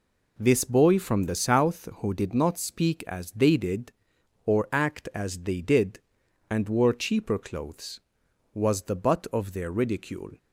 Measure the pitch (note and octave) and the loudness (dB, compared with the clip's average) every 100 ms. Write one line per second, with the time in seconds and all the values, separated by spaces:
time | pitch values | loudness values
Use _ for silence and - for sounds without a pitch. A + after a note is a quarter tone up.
0 | _ _ _ - A2 B2+ - B2 D#3+ F#3+ | _ _ _ 0 2 2 2 4 6 4
1 | - G#2+ E2+ F2+ - B2 D#3 E3+ - - | 2 0 0 -2 2 2 2 -2 -16 -6
2 | G#2 F#2 G2 A#2+ E3 F3 - - E3 D#3+ | -6 -2 -2 2 0 0 -10 -2 0 0
3 | - F#2 F2 A2 C#3 D#3 F#2 G2 A#2+ _ | -8 -10 -10 2 4 4 0 -4 -6 _
4 | _ _ _ _ - G#2+ - C#3 D3+ D3 | _ _ _ _ 0 2 2 0 -2 -4
5 | - G#2 G2+ F2+ F2+ F#2 F2 C#3+ G2 - | -12 -8 -6 -6 -4 -4 2 2 2 -4
6 | _ _ _ _ _ G#2+ G#2 A2+ A#2+ A#2 | _ _ _ _ _ -4 0 2 2 2
7 | - A2+ - G2+ - D#2 D2+ E2+ - - | -2 -4 -2 -4 -4 -10 -10 -12 -16 -16
8 | _ _ _ _ _ G#2+ G#2+ G2 - F#2+ | _ _ _ _ _ -2 0 0 -4 -2
9 | A#2+ E3+ - A2+ G2 F#2 E2+ F#2+ B2 G2 | 0 -2 -2 -6 -4 -6 -4 -2 -2 -2
10 | - F#2 F#2+ A2 _ | -6 -12 -12 -16 _